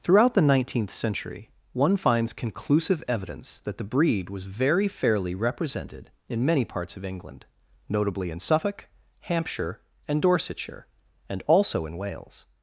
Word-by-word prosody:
Throughout 215 +7 +7
the 200 - +5
nineteenth 130 - +3
century, 110 -3 -4 0.2
one 140 +10 +4
finds 120 -11 +2
conclusive 155 - 0
evidence 115 -6 -4
that - - -7
the - - -5
breed 105 - +1
was 95 -1 -8
very 135 - +2
fairly 100 - 0
represented 120 - -3 0.2
in 115 +2 -1
many 145 -5 +3
parts 90 -1 -6
of 95 - -9
England, 90 -8 -10 0.4
notably 100 -4 -1
in 80 - -7
Suffolk, 160 - 0 0.3
Hampshire, 165 -2 -3 0.3
and 150 0 +1
Dorsetshire, 180 0 0 0.4
and 95 -1 -5
also 165 - +4
in 80 +2 -9
Wales. 100 +1 -8
120 Hz, 145 wpm, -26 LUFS, 95-160 Hz, 0.4 s, Throughout